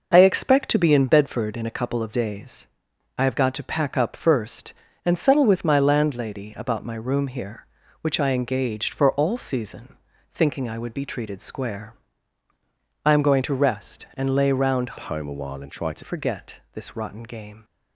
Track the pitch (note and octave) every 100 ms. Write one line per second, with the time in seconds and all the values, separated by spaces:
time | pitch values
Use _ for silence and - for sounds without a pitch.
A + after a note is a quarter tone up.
0 | _ F3+ F#3 - - C4 - G3+ E3 D3
1 | C3 D3+ C3+ B2 G#2+ A#2 A2+ - B2 A#2+
2 | A2 B2 A2 G2+ G#2 - - _ _ _
3 | _ - C3+ B2+ C3 - C3 - D3 -
4 | A#2 - E3 C#3 A2 - - - _ _
5 | F3 F3 - D4 B3 F#3 E3 C#3+ C#3 D3
6 | D3+ A#2+ A2+ G2+ G#2 G#2+ G#2+ A2+ - A2+
7 | A#2 C#3 C#3 B2+ G2 A2 _ _ _ _
8 | D#3+ - C#3 B2+ B2 C3 B2+ G#2+ - -
9 | C#3 - D#3+ A#3+ - B2 G#2+ G#2+ A#2+ -
10 | _ _ _ - D3+ C#3 A#2+ A2+ A#2+ B2
11 | C#3 - G#2+ G2 - - B2+ G2+ G#2+ -
12 | _ _ _ _ _ _ _ _ _ _
13 | D3+ D3+ C#3+ C3+ B2+ C3+ C#3 G2+ - -
14 | - - C3+ C3+ C#3 C3 C3+ B2+ B2 -
15 | - D#2 D2 C#2+ C#2 C#2 C#2+ - E2 D2+
16 | - E3 C3+ G2 - - _ - - A2+
17 | G#2+ G#2+ A2+ A#2 G#2 G#2+ A2 _ _